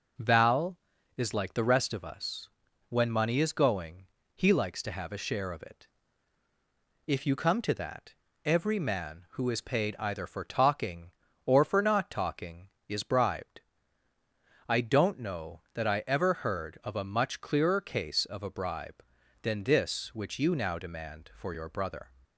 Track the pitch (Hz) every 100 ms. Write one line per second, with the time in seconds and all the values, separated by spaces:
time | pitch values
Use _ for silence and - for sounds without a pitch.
0 | _ - 113 117 117 127 175 185 _ _
1 | _ - 117 104 98 - 113 127 - 107
2 | 80 - - - - _ _ _ _ 117
3 | 117 113 110 127 156 - 139 98 82 87
4 | 95 _ _ _ 185 170 92 - - 90
5 | 87 101 - 110 95 85 - - - _
6 | _ _ _ _ _ _ _ _ _ _
7 | - 135 143 135 165 214 - 127 78 -
8 | - _ _ _ 147 165 190 214 135 95
9 | 78 82 90 - 123 117 - 120 107 -
10 | 104 101 87 101 87 - 135 147 101 85
11 | 87 _ _ _ - 131 151 196 214 208
12 | - - 87 - 87 82 98 _ - 104
13 | - 127 113 82 - - _ _ _ _
14 | _ _ _ _ _ _ - 120 117 135
15 | 185 127 110 87 80 82 _ - 110 104
16 | - 139 180 180 117 90 80 - 113 101
17 | 98 107 131 - - 147 160 196 - 117
18 | 78 - - 101 98 - 90 82 69 -
19 | _ _ _ _ 117 107 98 143 85 -
20 | - 110 101 - 151 160 98 85 87 82
21 | 78 78 - - 98 82 80 - 95 -
22 | - - _